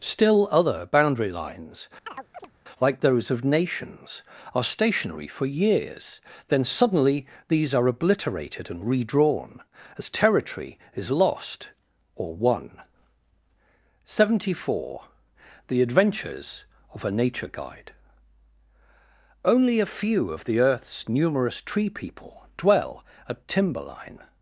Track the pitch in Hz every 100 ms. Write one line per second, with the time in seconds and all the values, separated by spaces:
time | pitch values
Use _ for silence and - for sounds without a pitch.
0 | - - 220 214 202 156 165 85 90 147
1 | 151 123 104 87 76 87 80 - - -
2 | - - - - - _ - - 131 139
3 | 143 123 - 120 131 139 120 - - -
4 | - - - - - 127 123 - 220 -
5 | 92 78 76 - 139 139 208 175 73 -
6 | - - - - _ 139 127 - 240 180
7 | 135 143 131 - _ 160 147 131 127 120
8 | 175 196 143 90 73 - 85 87 104 131
9 | 113 139 151 104 58 - - - - -
10 | - - 220 190 - - 67 - _ -
11 | 98 143 185 - - - - _ _ _
12 | _ - 90 85 120 101 64 - - _
13 | _ _ _ _ _ _ _ _ _ _
14 | - - 214 226 - 170 - 98 64 62
15 | - _ _ _ - - - 123 123 131
16 | 208 - - 67 - - - _ _ -
17 | 104 104 123 120 90 - 65 - - -
18 | _ _ _ _ _ _ _ _ _ _
19 | _ _ _ _ 175 247 254 233 196 -
20 | 208 214 98 80 - 113 131 123 - -
21 | - 123 165 143 123 - - 208 208 -
22 | 87 - - - - - 180 185 65 -
23 | _ - - - - 190 196 110 69 65
24 | - - - _